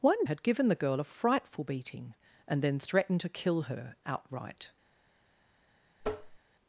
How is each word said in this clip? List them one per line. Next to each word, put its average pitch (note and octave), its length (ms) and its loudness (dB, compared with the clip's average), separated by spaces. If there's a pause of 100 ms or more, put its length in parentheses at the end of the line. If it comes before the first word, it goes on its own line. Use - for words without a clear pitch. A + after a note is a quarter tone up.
One G4 240 4
had D3 180 -2
given A#3+ 260 4
the F3+ 80 6
girl C3+ 240 0
a D3 40 -4
frightful - 600 -2
beating, B2+ 500 -8 (320)
and C#3+ 160 0
then C#3 160 2
threatened F3+ 440 2
to F3 80 -6
kill E3+ 340 0
her B2 320 -8 (100)
outright. - 680 -8 (2000)